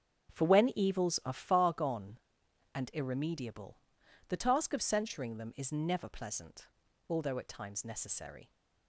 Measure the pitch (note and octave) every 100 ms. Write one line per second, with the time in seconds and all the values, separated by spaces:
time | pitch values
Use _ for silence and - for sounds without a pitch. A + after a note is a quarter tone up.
0 | _ _ - - E3 F#3+ B3 - F#3+ F#3
1 | F3+ - - - - F3+ F3+ D#3+ D3 A2+
2 | G2 A2+ _ _ _ _ _ C#3 B2+ D#3+
3 | C3 B2+ D#3 D#3 A#2 G#2+ G2+ - _ _
4 | _ - _ A3 B3 C4+ - B3 - G#3+
5 | A3 - A#2+ A2 A2+ - C3+ D3+ D#3+ F3+
6 | G#2+ - G#2+ - E2 - - _ _ _
7 | - E3 C#3+ B2+ - - G2+ G2+ A2+ A2
8 | G#2 - D2 D2 - _ _ _